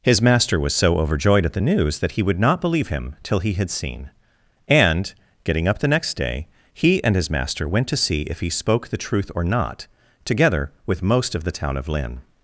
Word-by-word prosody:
His 120 -5 +5
master 120 -6 +4
was 70 -1 -1
so 85 -2 +3
overjoyed 80 +5 +2
at 80 - -2
the - - -3
news 75 - +1
that - - -2
he 110 - -1
would 95 -2 0
not 120 - +3
believe 165 -5 0
him 65 -1 -6
till - - -1
he 110 -2 -2
had 95 -1 -3
seen; 70 -3 -6 0.6
and, 90 +3 +4 0.3
getting 85 +1 -1
up 105 - +1
the 150 - -1
next 150 +3 +1
day, - - -5 0.3
he 180 +4 +3
and 110 -4 +3
his 90 -4 0
master 65 -5 -3
went 110 +7 0
to 150 - -1
see 75 -10 +1
if 80 +2 -8
he 85 - -3
spoke 110 +8 0
the - - -5
truth 100 -3 -3
or 85 - -2
not, 85 - -3 0.4
together 70 0 +2
with - - -3
most 120 +5 +1
of 80 - -5
the 85 - -3
town 70 -6 -5
of 65 +1 -6
Lynn. 65 -5 -6
90 Hz, 220 wpm, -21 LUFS, 75-110 Hz, 0.6 s, His